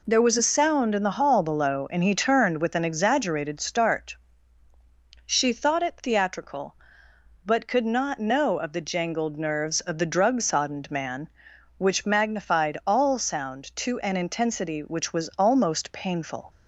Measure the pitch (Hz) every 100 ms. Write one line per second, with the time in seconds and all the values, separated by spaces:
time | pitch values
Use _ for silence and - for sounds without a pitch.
0 | - 220 240 226 220 - 311 294 226 208
1 | 202 190 285 233 160 151 143 139 139 175
2 | 180 190 - 269 202 156 165 170 165 156
3 | 202 277 190 151 143 147 - 233 226 156
4 | - - _ _ _ _ - - _ _
5 | _ - - - 254 233 294 330 339 -
6 | 262 214 185 - - 139 143 _ - -
7 | - _ - - 196 226 226 247 226 240
8 | 277 277 214 262 285 180 160 165 151 175
9 | 170 160 156 151 156 151 151 160 180 160
10 | 170 165 202 247 - 147 147 143 139 143
11 | 135 131 156 _ - - _ _ 190 185
12 | 202 208 214 214 - 165 156 147 - 220
13 | 277 262 - 156 135 131 - - - 247
14 | 202 185 180 - 233 226 165 156 - 165
15 | - 170 160 - 202 269 180 156 - -
16 | 190 175 156 - - _